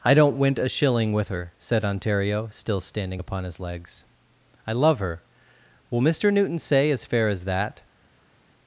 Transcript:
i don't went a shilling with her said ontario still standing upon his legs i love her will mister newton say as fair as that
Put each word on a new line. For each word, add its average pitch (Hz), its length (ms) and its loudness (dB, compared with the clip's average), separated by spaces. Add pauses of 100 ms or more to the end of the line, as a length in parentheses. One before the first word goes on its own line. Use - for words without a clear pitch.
i 127 120 6
don't 143 220 6
went 135 200 2
a 123 100 0
shilling 117 460 2
with 104 140 0
her 87 320 -6
said 110 260 -2
ontario 104 640 -2
still 104 300 -4
standing 92 420 -6
upon 92 260 -6
his 90 140 -8
legs 87 460 -10 (640)
i 113 60 -4
love 135 260 2
her 87 240 -4 (640)
will 120 140 0
mister 165 280 2
newton 190 280 0
say 143 320 2
as 131 160 -2
fair 113 220 2
as 92 160 -2
that 95 360 -4 (880)